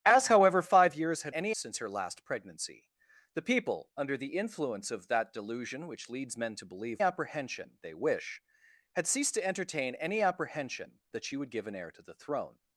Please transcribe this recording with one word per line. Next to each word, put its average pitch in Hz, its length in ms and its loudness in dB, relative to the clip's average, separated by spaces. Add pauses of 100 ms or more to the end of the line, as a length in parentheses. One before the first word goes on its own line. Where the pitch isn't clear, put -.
As, 247 220 8
however, 190 360 8
five 180 320 8
years 160 260 0
had 147 140 -8
any 190 260 -2
since - 240 -8
her 110 100 -4
last 95 340 -4
pregnancy, 92 680 -8 (420)
the 160 80 -2
people, 165 560 0
under 139 180 -2
the 135 220 -6
influence 147 540 -4
of 95 180 -8
that 113 240 0
delusion 117 540 -6
which 123 220 -12
leads 123 280 -8
men 113 200 -4
to 101 100 -16
believe 104 340 -8
apprehension 151 800 -4
they 82 120 -12
wish, 98 480 -2 (520)
had 175 140 -2
ceased - 280 -2
to 190 120 0
entertain 156 480 -2
any 190 260 -2
apprehension 156 800 -2 (120)
that 113 120 -6
she 139 140 -6
would 139 120 -6
give 110 160 -4
an 104 100 -8
heir 87 160 -8
to - 100 -20
the 87 120 -18
throne. 104 440 -6 (200)